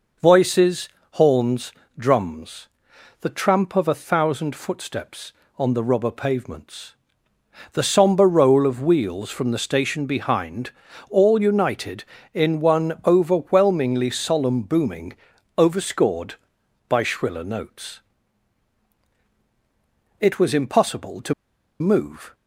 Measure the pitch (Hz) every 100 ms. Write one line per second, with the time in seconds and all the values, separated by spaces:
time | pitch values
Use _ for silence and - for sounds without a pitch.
0 | _ _ 160 185 185 - 180 175 - _
1 | _ - 156 127 120 123 - _ _ -
2 | 123 127 92 80 - - - _ _ _
3 | - _ 156 - - 190 190 190 165 147
4 | - 170 156 139 156 - - 180 - -
5 | - - - _ _ - 127 120 117 120
6 | 117 - 139 127 - 78 _ - - _
7 | _ _ _ _ _ - - - 139 -
8 | 196 190 196 165 131 135 139 123 147 170
9 | 98 87 107 - 123 117 - 139 131 151
10 | 139 135 - 110 85 92 127 _ _ -
11 | - 196 202 220 208 208 165 110 - 98
12 | - - _ - 160 156 160 160 160 160
13 | - 180 165 180 - 185 202 175 127 127
14 | 123 - - 160 127 123 98 165 135 85
15 | 82 - _ _ _ - 170 185 - -
16 | 127 85 95 - _ _ _ _ _ 120
17 | 113 - 113 85 87 107 - - - -
18 | _ _ _ _ _ _ _ _ _ _
19 | _ _ _ _ _ _ _ _ _ _
20 | _ _ 208 - 170 143 131 - - -
21 | - - - 147 _ _ _ _ 170 190
22 | 73 76 - _